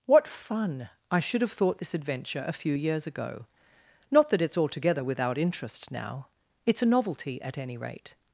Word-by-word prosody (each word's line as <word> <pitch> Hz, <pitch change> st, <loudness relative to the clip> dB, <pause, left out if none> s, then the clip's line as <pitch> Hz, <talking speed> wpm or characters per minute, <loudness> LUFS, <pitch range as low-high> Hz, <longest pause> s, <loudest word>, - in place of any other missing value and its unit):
"What 295 Hz, +3 st, +9 dB
fun 185 Hz, -, -4 dB, 0.2 s
I 180 Hz, -1 st, +4 dB
should 240 Hz, +7 st, +1 dB
have 240 Hz, -4 st, +2 dB
thought 190 Hz, -2 st, +2 dB
this 180 Hz, -, -5 dB
adventure 140 Hz, -3 st, -4 dB
a 170 Hz, -, -2 dB
few 155 Hz, -2 st, -2 dB
years 155 Hz, +2 st, 0 dB
ago. 160 Hz, -, -7 dB, 0.6 s
Not 300 Hz, +1 st, +8 dB
that 195 Hz, -, +3 dB
it's 165 Hz, +1 st, 0 dB
altogether 160 Hz, -1 st, +2 dB
without 125 Hz, 0 st, -1 dB
interest 155 Hz, -8 st, -3 dB
now. 135 Hz, +1 st, -8 dB, 0.4 s
It's 230 Hz, +1 st, +3 dB
a -, -, +5 dB
novelty, 185 Hz, -, +2 dB
at 130 Hz, +2 st, -7 dB
any 125 Hz, -3 st, -7 dB
rate." -, -, -10 dB
160 Hz, 180 wpm, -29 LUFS, 135-200 Hz, 0.6 s, What